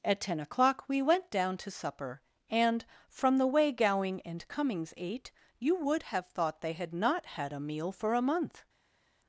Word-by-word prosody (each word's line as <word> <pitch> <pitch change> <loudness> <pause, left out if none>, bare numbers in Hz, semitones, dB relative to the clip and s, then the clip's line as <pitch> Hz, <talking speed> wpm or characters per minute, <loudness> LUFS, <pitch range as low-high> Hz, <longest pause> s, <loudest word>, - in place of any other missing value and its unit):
At 200 -1 +2
ten 175 -5 -2
o'clock 255 - +3
we 275 0 +1
went 350 +5 +4
down 185 -1 0
to 200 - -9
supper, 140 -7 -7 0.3
and 230 0 +3 0.2
from 260 0 +3
the 260 - +5
way 300 +3 +5
Gowing 195 -6 +2
and 170 0 -10
Cummings 210 - -3
ate 195 +9 -8 0.2
you 310 +10 +2
would 310 -1 0
have 185 -4 -3
thought 160 -2 -2
they 165 0 -3
had 170 0 -7
not 240 - +1
had 145 -2 -6
a 145 - -7
meal 155 +5 -4
for 215 +3 -1
a 245 - +3
month. 305 +6 -1
205 Hz, 185 wpm, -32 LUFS, 170-265 Hz, 0.3 s, the